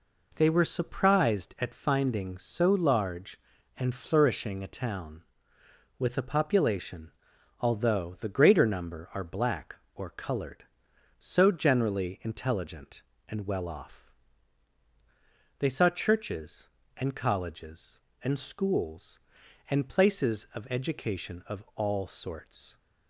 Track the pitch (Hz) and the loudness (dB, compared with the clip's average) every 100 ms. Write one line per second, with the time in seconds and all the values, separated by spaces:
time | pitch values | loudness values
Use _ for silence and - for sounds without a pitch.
0 | _ _ _ - 160 165 165 - 165 - | _ _ _ 2 4 4 2 0 -4 2
1 | 190 196 131 104 - - 123 - - 139 | 4 6 4 2 -4 -6 -6 -4 0 2
2 | 135 110 95 92 - - 180 196 160 117 | 2 0 -4 -8 -10 0 2 4 4 2
3 | 95 87 95 - _ _ _ - 127 123 | 0 -6 -12 -20 _ _ _ -4 -4 -4
4 | - 156 143 107 110 95 95 - 123 98 | 2 4 6 4 -6 -6 -8 -6 -4 -4
5 | 80 80 _ _ _ _ _ _ _ _ | -8 -14 _ _ _ _ _ _ _ _
6 | 123 - 131 151 - 202 139 98 - 85 | -2 0 0 -2 2 4 4 0 -6 -12
7 | 80 _ _ _ _ _ 120 110 117 104 | -14 _ _ _ _ _ 0 2 2 2
8 | 85 92 107 104 156 196 113 95 87 80 | -2 -6 -6 6 6 8 4 2 -4 -8
9 | 82 101 85 95 120 90 - - _ - | -8 -8 -6 -2 -2 -2 -8 -20 _ -12
10 | 92 - - 123 76 - - _ _ _ | -12 -8 -4 -4 -4 -12 -20 _ _ _
11 | _ _ - - 196 170 147 127 113 98 | _ _ -2 4 4 6 2 4 2 0
12 | 90 95 113 - 131 104 85 80 67 - | -2 -4 -8 -4 -2 -2 -2 -10 -14 -20
13 | _ _ - 107 98 95 87 73 - - | _ _ -10 -6 -2 -4 -4 -8 -12 -20
14 | _ _ _ _ _ _ _ _ _ _ | _ _ _ _ _ _ _ _ _ _
15 | _ _ _ _ _ _ 139 131 180 175 | _ _ _ _ _ _ -2 4 2 4
16 | - 220 - 82 78 - - _ _ - | 2 0 0 -8 -8 -16 -20 _ _ -6
17 | 135 131 123 101 87 80 80 80 - - | -6 -2 -2 0 -4 -10 -16 -16 -18 -20
18 | _ _ 127 143 - - 196 165 82 80 | _ _ -4 -4 -6 -4 0 0 -2 -10
19 | - - _ _ - - - 143 135 - | -16 -20 _ _ -20 -20 -2 -2 0 4
20 | 196 - 123 110 - 120 107 127 131 - | 4 4 -2 -2 -6 -12 -6 -4 -4 -4
21 | 117 95 - 90 - 101 - - 104 101 | -4 -4 -6 -10 -8 -10 -10 -4 -2 -2
22 | 92 - 95 80 - - - - _ _ | -4 -8 -10 -10 -12 -12 -12 -14 _ _